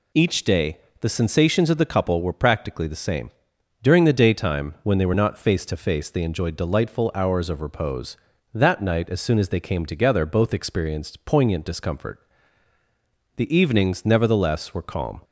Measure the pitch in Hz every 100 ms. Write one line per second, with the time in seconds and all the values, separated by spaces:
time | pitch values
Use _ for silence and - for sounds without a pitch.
0 | _ 151 170 - - 92 78 - _ _
1 | 113 - 113 - 156 - 165 160 156 107
2 | - 85 90 - 123 110 - - 80 78
3 | - 78 58 _ _ _ _ _ 127 175
4 | 165 127 113 107 95 73 71 - 104 95
5 | 92 92 104 - 117 95 - - - 78
6 | - 92 82 82 85 78 87 104 113 -
7 | 113 98 95 92 85 73 76 - 76 65
8 | - - _ _ _ 110 151 - 95 85
9 | 85 90 - 113 95 90 - 90 78 80
10 | 123 104 78 110 113 101 - 95 80 78
11 | - - - 151 123 87 76 85 98 69
12 | - - _ _ _ _ _ _ _ _
13 | _ _ _ - 120 165 180 110 95 90
14 | 104 113 113 110 85 78 - 90 - 82
15 | 60 50 _